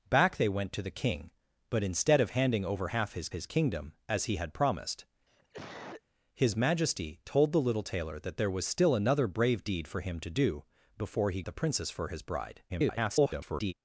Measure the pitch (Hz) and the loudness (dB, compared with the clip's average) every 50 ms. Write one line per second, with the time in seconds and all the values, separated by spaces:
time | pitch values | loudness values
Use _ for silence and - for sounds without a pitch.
0 | _ - 127 135 165 185 - - 127 104 95 101 101 92 - - 92 92 - - | _ 4 4 6 6 4 4 2 0 2 2 0 -2 -2 -4 -6 -6 -6 -6 -2
1 | - 123 87 76 76 82 _ _ _ _ _ _ _ _ - 110 101 95 90 - | -2 -2 -2 -2 -8 -14 _ _ _ _ _ _ _ _ -2 0 0 0 -2 0
2 | - - 151 143 117 95 - 127 135 131 117 104 95 87 104 92 95 85 - 117 | 4 4 6 6 4 2 2 2 2 2 2 0 0 -2 -2 -2 -2 -2 0 -2
3 | 107 - - 90 80 - - 87 - - - 160 160 131 90 76 76 76 - _ | -2 -2 -4 -8 -8 -6 -8 -8 -8 -2 0 0 2 2 0 -2 -6 -10 -14 _
4 | _ - 110 98 - - 104 82 85 78 - - 143 135 101 69 - - - - | _ -2 -2 -2 0 -2 -2 -2 -2 -6 -2 0 0 0 0 -2 -6 -10 -10 -12
5 | - _ _ _ _ _ _ _ _ _ _ - - - - - - - - - | -14 _ _ _ _ _ _ _ _ _ _ -16 -14 -14 -14 -14 -14 -14 -14 -16
6 | _ _ _ _ _ _ _ - 135 117 95 110 120 143 170 160 165 147 - - | _ _ _ _ _ _ _ 0 2 2 2 2 2 2 2 2 0 -2 -2 -4
7 | 87 78 78 _ _ - - 139 151 151 156 165 131 123 110 107 101 - - 90 | -6 -8 -8 _ _ 0 4 4 4 6 4 2 2 2 0 0 -2 -2 -4 -4
8 | 80 80 80 76 - 92 82 - 110 98 92 95 - - - - 180 170 131 104 | -2 -4 -6 -6 -6 -6 -2 0 0 0 0 -2 -4 -4 0 2 4 4 4 4
9 | 101 117 143 143 131 98 87 107 117 127 123 101 - 107 98 85 80 - - 95 | 4 2 2 2 0 0 2 2 2 2 2 0 0 -2 -2 -2 -2 -4 -6 -6
10 | 78 92 85 82 - 87 82 139 143 107 76 73 - _ _ _ _ _ _ - | -4 -4 -4 -4 -6 -4 0 2 2 2 2 -2 -8 _ _ _ _ _ _ -8
11 | 110 - - 113 104 101 87 95 85 - 85 - - 160 139 - 85 - - - | -8 -4 0 0 0 0 0 -2 -6 -8 -6 -4 -2 -2 -2 -2 -4 -6 -4 -6
12 | 85 76 82 78 - - 87 67 55 53 - - _ _ 90 - 156 123 - 117 | -4 -4 -4 -8 -6 -6 -6 -6 -6 -8 -12 -18 _ _ -2 0 0 0 2 0
13 | 113 104 - - 143 - - 71 69 - 80 73 107 95 - _ | -2 2 4 2 2 2 0 -6 -6 -6 -4 -2 -2 -4 -4 _